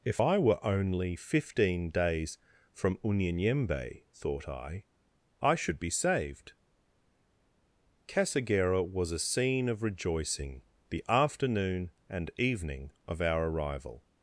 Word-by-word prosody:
If - - +1
I - - +5
were - - +4
only 95 -3 0
fifteen 90 - +1
days 80 -1 0 0.4
from 95 -1 0
Unyanyembe, 100 - 0
thought 70 - -5
I, 95 +5 -9 0.6
I - - +6
should - - -2
be 85 - -4
saved! 75 -4 0 1.5
Kasegera 105 - +2
was 90 -1 -2
a 85 - -3
scene 125 +7 +2
of 115 -1 -3
rejoicing 80 - -3 0.3
the - - -5
afternoon 105 -8 +2 0.2
and 90 -4 -5
evening 80 - -1 0.2
of 85 0 -5
our 80 -1 +2
arrival. 75 -4 -5
90 Hz, 115 wpm, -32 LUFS, 80-110 Hz, 1.5 s, I